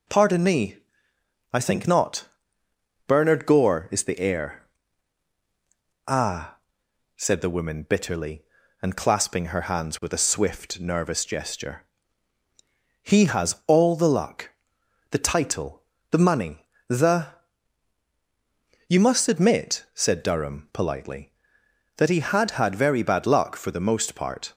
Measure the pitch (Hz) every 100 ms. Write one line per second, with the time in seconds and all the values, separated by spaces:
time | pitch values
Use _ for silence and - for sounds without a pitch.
0 | _ 202 131 175 180 165 98 - _ _
1 | _ _ _ _ _ 123 123 190 - 175
2 | - - - _ _ _ _ _ _ _
3 | - 143 160 151 - 151 117 82 87 101
4 | - - 95 87 71 - _ _ _ _
5 | _ _ _ _ _ _ _ _ _ _
6 | - 135 113 85 78 - _ _ _ _
7 | _ - - 92 90 85 82 78 76 101
8 | - 82 76 80 _ _ _ _ 95 -
9 | - 104 - 92 82 90 85 90 80 -
10 | 85 90 - - 98 - - 92 87 87
11 | 82 80 - 78 76 - 71 - _ _
12 | _ _ _ _ _ _ _ _ _ _
13 | - 208 180 101 87 - - 160 170 160
14 | 165 123 73 - - _ _ _ _ _
15 | _ - - 170 139 - 71 - _ _
16 | _ - 180 156 82 73 _ _ _ 123
17 | 165 175 156 _ _ _ _ _ _ _
18 | _ _ _ _ _ _ _ _ _ 180
19 | 226 254 - 180 196 87 - - - -
20 | - 87 98 82 73 71 - - 87 67
21 | 69 69 - _ _ _ _ _ _ -
22 | 156 175 135 202 220 - 107 95 139 131
23 | 107 90 110 131 82 - - 87 98 113
24 | - - 67 65 -